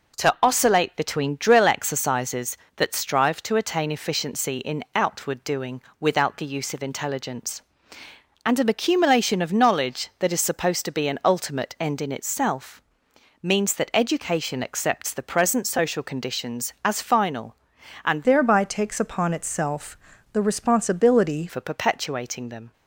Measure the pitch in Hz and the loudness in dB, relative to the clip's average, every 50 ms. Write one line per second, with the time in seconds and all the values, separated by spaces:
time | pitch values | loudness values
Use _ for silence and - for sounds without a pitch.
0 | _ _ _ - - 170 - _ - 247 254 - - 240 202 180 175 - _ - | _ _ _ 2 2 2 4 _ 2 4 4 4 4 6 6 6 4 2 _ -6
1 | 151 - - 156 139 139 147 139 - 220 240 233 208 170 - - - - 147 - | -6 -2 -2 -2 -2 -2 -2 0 4 6 8 8 8 6 2 2 -4 -4 -4 -2
2 | - 147 131 123 127 - - 123 123 - - _ _ _ _ - 147 - - - | 0 0 0 0 -2 -4 -4 -4 -6 -6 -10 _ _ _ _ -2 -2 -2 -2 -6
3 | - - 151 135 135 147 156 - - - 220 220 214 - - 165 156 151 151 147 | -4 0 2 2 4 2 0 -2 -4 -2 -2 -2 -2 -2 -4 -2 -2 -2 -4 -4
4 | - - 151 - - 143 - - - 147 131 131 - - 156 147 - _ _ - | -4 -4 -4 -4 -4 -4 -6 -6 -6 -4 -6 -6 -6 -6 -6 -6 -6 _ _ 0
5 | 208 - - - - - 135 127 _ - 143 135 131 127 127 127 _ - _ _ | 0 0 -2 -8 -8 -6 -8 -6 _ -6 -4 -4 -4 -8 -10 -12 _ -20 _ _
6 | 156 156 147 151 143 131 - - 160 139 139 139 - - - 135 139 139 135 - | 0 2 2 4 2 2 0 -6 -8 -6 -6 -6 -6 -6 -8 -8 -8 -8 -6 -4
7 | 151 143 139 131 - 135 127 117 - - - - _ _ _ _ _ _ - - | -4 -4 -4 -6 -6 -8 -10 -8 -10 -10 -12 -12 _ _ _ _ _ _ -20 -20
8 | - - - - _ _ _ _ _ 226 247 247 262 220 226 - - - 359 370 | -20 -20 -20 -20 _ _ _ _ _ 0 0 2 2 0 0 0 0 2 4 4
9 | 349 294 262 240 - - 220 185 175 160 185 220 247 240 202 151 131 127 127 - | 6 6 4 4 4 2 0 0 0 0 2 4 4 4 4 2 -2 -2 -4 -8
10 | - - _ _ 185 175 175 165 - - 165 - - 180 175 - - 170 143 160 | -12 -12 _ _ -2 0 0 0 0 -2 -2 0 0 0 0 0 -4 -4 -2 -2
11 | 147 143 139 - - 175 185 170 - - 147 131 - _ - _ 165 151 147 139 | -2 -2 -2 2 2 2 2 2 -2 -6 -4 -6 -6 _ -6 _ -4 -4 -2 -4
12 | 151 139 135 - - - - - 269 220 139 135 - - - - _ _ _ _ | -4 -6 -6 -6 -6 -8 -4 -2 0 0 -2 -4 -8 -16 -20 -20 _ _ _ _
13 | _ _ _ _ _ _ _ _ - 175 190 202 202 196 - - 151 - - 214 | _ _ _ _ _ _ _ _ 0 0 2 2 2 0 0 -2 -4 0 2 0
14 | 240 233 311 285 - - 170 160 - - 143 127 127 - - - - 160 - - | 2 2 -2 -4 -2 -2 -2 -2 -2 -4 -6 -6 -6 -6 -8 -4 -2 -2 -2 -2
15 | - - - - - - - 170 175 175 - 254 196 - - 180 170 151 - 156 | -6 -8 -8 -8 -10 -2 2 2 2 2 2 -2 -2 0 0 0 0 0 -2 -6
16 | 139 - 143 131 123 127 - - - 123 120 120 120 - - _ - 202 214 - | -6 -6 -8 -6 -6 -6 -6 -6 -6 -6 -6 -6 -8 -8 -10 _ -2 -2 -2 -2
17 | - - 247 226 208 175 143 117 113 113 _ _ _ _ _ _ - - - - | 0 2 2 2 2 0 -2 -6 -10 -12 _ _ _ _ _ _ -20 -20 -20 -4
18 | - - 156 151 147 247 262 294 277 226 214 196 196 196 - - 208 208 - - | -2 0 0 2 4 4 4 6 6 6 4 4 2 0 -2 -4 -4 -4 -2 -6
19 | - - - - 175 170 170 160 - - - - 156 147 147 147 - - - _ | -6 -4 -2 -2 0 0 -2 -4 -6 -6 -4 -2 -2 -2 -2 -6 -10 -14 -20 _
20 | _ - - _ _ _ - 214 202 214 202 - - 240 233 220 - - 208 175 | _ -20 -20 _ _ _ -2 0 0 0 -2 0 2 2 2 2 2 0 2 4
21 | 226 240 247 233 190 160 147 151 170 170 - 127 _ - 156 - - - - - | 6 6 6 6 4 2 0 -4 -6 -6 -8 -8 _ -6 -8 -2 0 -2 0 0
22 | - - 143 123 123 123 - 123 123 117 120 113 113 117 _ _ _ | -6 -6 -6 -6 -6 -8 -10 -10 -10 -10 -10 -14 -16 -18 _ _ _